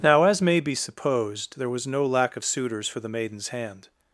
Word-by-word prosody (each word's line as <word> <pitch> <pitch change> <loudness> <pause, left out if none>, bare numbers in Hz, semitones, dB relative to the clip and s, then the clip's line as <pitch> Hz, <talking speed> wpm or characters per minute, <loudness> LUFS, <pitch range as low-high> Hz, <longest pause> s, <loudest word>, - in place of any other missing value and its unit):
Now, 150 +1 +8
as 200 +1 +5
may 170 -2 +5
be 150 -3 -2
supposed, 115 -4 -3
there 130 -2 -2
was 125 0 -3
no 140 +1 0
lack 130 -1 +2
of - - -7
suitors 115 -6 -1
for - - -7
the 115 - -8
maiden's 110 -3 -5
hand. 110 -6 -9
125 Hz, 220 wpm, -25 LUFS, 110-140 Hz, -, Now